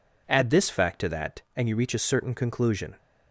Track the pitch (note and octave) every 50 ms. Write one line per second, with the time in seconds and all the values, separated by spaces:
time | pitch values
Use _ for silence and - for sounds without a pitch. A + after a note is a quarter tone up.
0 | _ _ _ _ _ - D3+ C3+ C3 A#2 C#3 F#3 - - - - F#2 F2 - _
1 | - F2 D#2+ D#2 D#2 E2 _ - _ _ _ - A#2+ A2+ A2 A2 B2 - - A2+
2 | - - C3+ B2+ - B2 A#2+ - B2+ A#2+ - - A#2+ A#2 G#2+ F#2+ F2+ - - _
3 | _ _ _ _ _ _